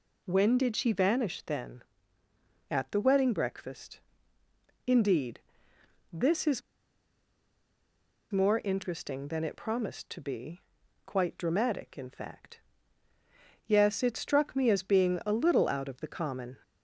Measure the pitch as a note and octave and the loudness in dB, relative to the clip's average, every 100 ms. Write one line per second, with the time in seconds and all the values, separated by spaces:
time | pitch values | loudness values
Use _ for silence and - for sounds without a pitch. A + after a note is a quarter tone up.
0 | _ _ - F#3 G#3 B3 B3+ A3 A#3 G3 | _ _ -2 2 4 4 2 0 0 2
1 | F#3 B3 G#3 - - C#3+ B2 B2 _ _ | 2 2 -2 -6 -6 -6 -6 -14 _ _
2 | _ _ _ _ _ _ _ C#3+ - G#3 | _ _ _ _ _ _ _ -2 0 0
3 | A#3 C#4 C4 F3 B2 - - C3 - - | 2 4 2 0 -2 -4 -12 -12 -16 -20
4 | _ _ _ _ _ _ _ _ - B3+ | _ _ _ _ _ _ _ _ 2 2
5 | G3+ E3+ B2+ - _ _ _ _ _ _ | 4 2 0 -10 _ _ _ _ _ _
6 | _ E3 B3+ E4 - C4+ _ _ _ _ | _ -2 0 2 0 -2 _ _ _ _
7 | _ _ _ _ _ _ _ _ _ _ | _ _ _ _ _ _ _ _ _ _
8 | _ _ _ G3 F#3+ A3 G3+ F#3+ - E3+ | _ _ _ 0 2 2 0 -4 -4 -8
9 | - C3+ C#3+ D#3+ D#3 - - A#3 F#3 - | -6 -8 -4 -4 -4 -6 -4 -4 -4 -8
10 | - - C#3 A#2 C3+ F3 _ _ _ _ | -14 -10 -6 -6 -8 -14 _ _ _ _
11 | - G3 F3+ - E3+ F3 B3 - - - | -4 0 0 -2 -2 0 0 -2 -8 -12
12 | C3 - - - - - _ _ _ _ | -12 -10 -12 -12 -20 -20 _ _ _ _
13 | _ _ _ _ - _ - G#3 G#3 - | _ _ _ _ -20 _ 2 4 4 2
14 | B3 - - D4 D4 C4+ B3+ G3 - F#3+ | -2 -2 2 2 2 0 2 2 4 4
15 | F3+ F3+ G#3+ A3 D#4+ C4+ D#3+ C#3 C#3 B2+ | 4 0 0 2 4 4 2 0 -6 -8
16 | D#3+ - D#3 C3 B2 C3 _ _ | -10 -4 -4 -4 -8 -12 _ _